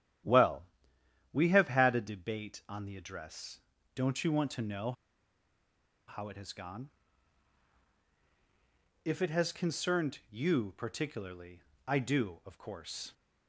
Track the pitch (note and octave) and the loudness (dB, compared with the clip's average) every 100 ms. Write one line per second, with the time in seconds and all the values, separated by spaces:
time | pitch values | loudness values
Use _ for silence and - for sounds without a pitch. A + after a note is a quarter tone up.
0 | _ _ - B2+ G2+ D2 - _ _ _ | _ _ 6 8 8 2 -14 _ _ _
1 | _ _ _ C3 E3+ G3 F3+ B2+ B2+ A#2+ | _ _ _ 2 6 6 6 6 6 4
2 | G#2 G2+ F2 A2 G#2+ - - G#2 G2+ F#2+ | -2 -8 -6 -6 -8 -14 -10 -8 -8 -10
3 | E2+ F#2 D#2 - - - _ _ _ - | -10 -12 -12 -14 -14 -16 _ _ _ -2
4 | C3 C3 E3 D3+ C#3+ - G#2+ G2+ A2+ B2+ | 0 0 0 2 0 -2 -4 -4 -6 -6
5 | _ _ _ _ _ _ _ _ _ _ | _ _ _ _ _ _ _ _ _ _
6 | - - G#2 G2+ G2 - F2+ G2 C#3+ _ | -14 -10 -8 -10 -12 -10 -10 -10 -12 _
7 | _ _ _ _ _ _ _ _ _ _ | _ _ _ _ _ _ _ _ _ _
8 | _ _ _ _ _ _ _ _ _ _ | _ _ _ _ _ _ _ _ _ _
9 | - D#3 F3+ E3 E3 - F3 - - F3+ | -4 0 0 2 0 0 -2 -2 0 0
10 | D3+ - - G#2 D#3+ D3+ G2+ - A#2 - | 0 -4 -16 -4 2 2 0 -6 -8 -4
11 | D3+ A#2+ F#2 F2+ F2 F2 _ _ - C#3+ | -6 -4 -8 -10 -14 -18 _ _ -2 0
12 | A#2+ C#3+ G2+ E2 G2 - - F#2 D#2 - | 2 0 0 -6 -18 -14 -10 -10 -10 -12
13 | - - _ _ | -12 -16 _ _